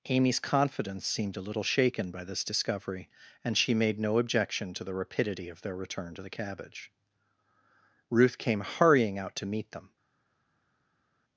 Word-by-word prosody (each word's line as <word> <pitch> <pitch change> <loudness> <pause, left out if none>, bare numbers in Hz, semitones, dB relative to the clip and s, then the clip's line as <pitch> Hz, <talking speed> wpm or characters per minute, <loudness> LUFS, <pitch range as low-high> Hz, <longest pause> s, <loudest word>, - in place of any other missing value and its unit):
Amy's 130 -1 +3
confidence 140 -9 0
seemed 100 -3 -2
a - - -5
little 105 +2 -5
shaken 125 -5 +2
by 90 +1 -10
this 95 +1 -3
discovery 95 -2 -2 0.4
and 115 -3 -1
she 120 - +5
made 110 -2 +2
no 110 +1 +1
objection 115 -5 0
to - - -7
the 95 - -7
rapidity 95 0 -3
of 85 -2 -14
their 95 -3 -6
return 90 -2 -8
to 95 - -12
the 95 - -13
cabbage. 100 -4 -9 1.2
Ruth 125 +1 +5
came 110 -4 0
hurrying 120 -5 +5
out 95 - -8
to 100 - -4
meet 105 +2 -5
them. - - -14
105 Hz, 160 wpm, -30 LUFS, 95-115 Hz, 1.2 s, she